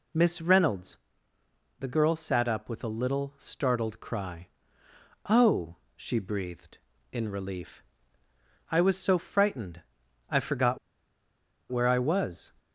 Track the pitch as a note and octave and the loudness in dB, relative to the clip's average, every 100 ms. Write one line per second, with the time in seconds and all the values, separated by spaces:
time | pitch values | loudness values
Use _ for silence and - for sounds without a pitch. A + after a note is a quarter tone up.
0 | _ D#3+ E3+ - E3 F#3 D#3+ F#2+ F2+ - | _ 2 2 2 4 6 6 0 -8 -18
1 | _ _ _ _ _ _ _ _ C3 D#3 | _ _ _ _ _ _ _ _ -4 2
2 | D3+ D#3+ - B2 A#2+ A2 - A2+ A2+ A2 | 2 0 2 2 2 -2 -4 -6 -4 -2
3 | B2+ C#3 C#3 _ - - C3+ A#2+ A2+ - | 0 -2 -4 _ -12 -2 0 0 -2 -6
4 | - A2 F#2 E2+ F2+ _ _ _ _ - | -6 -6 -6 -10 -16 _ _ _ _ -20
5 | _ _ - A3+ A#3 A2 D#2+ E2 _ _ | _ _ 2 4 4 2 -4 -14 _ _
6 | - A#2 F#2+ G#2 F2+ E2+ - - _ _ | -2 -2 -2 -4 -4 -10 -18 -20 _ _
7 | _ B2 A2 G2 F#2+ F#2 F2+ - _ _ | _ -6 -4 -4 -6 -8 -10 -16 _ _
8 | _ _ _ _ _ _ _ E3 F#3 F#3 | _ _ _ _ _ _ _ 2 2 2
9 | - F3+ - - G3+ D#3+ F#2 E2 _ _ | 0 0 2 2 2 0 -8 -10 _ _
10 | _ _ _ D3 - B2+ B2+ C3 _ _ | _ _ _ -4 -2 0 0 0 _ _
11 | _ _ _ _ _ _ _ B2 B2 B2+ | _ _ _ _ _ _ _ 0 2 2
12 | B2+ F#3+ A#2 F2 - _ _ | 2 0 -2 -6 -16 _ _